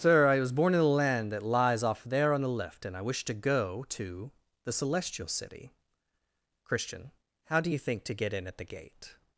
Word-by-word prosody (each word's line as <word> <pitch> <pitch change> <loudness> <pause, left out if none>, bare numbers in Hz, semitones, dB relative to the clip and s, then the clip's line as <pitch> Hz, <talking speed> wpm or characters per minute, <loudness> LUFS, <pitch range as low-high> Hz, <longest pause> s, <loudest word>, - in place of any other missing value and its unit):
Sir, 165 -3 +8
I 135 -1 +6
was 130 -1 -1
born 160 +8 +4
in 175 - +5
the 160 - +6
land 135 -7 +2
that 105 -1 -5
lies 120 +1 +3
off 110 -2 -1
there 140 +4 +2
on 140 - +1
the 130 - -1
left, 115 -5 -6
and 95 -2 -8
I 95 - -8
wish 130 +2 -2
to 125 - -3
go 120 0 -1
to 100 +4 -8 0.3
The 120 - -4
Celestial 145 +9 -2
City. - - -6 0.9
Christian. - - -4 0.4
How 160 +1 +4
do 170 - -3
you 150 -4 0
think 120 -5 -4
to 125 - -5
get 105 0 -3
in 95 -2 -5
at 95 - -13
the - - -8
gate? - - -16
125 Hz, 220 wpm, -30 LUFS, 110-145 Hz, 0.9 s, Sir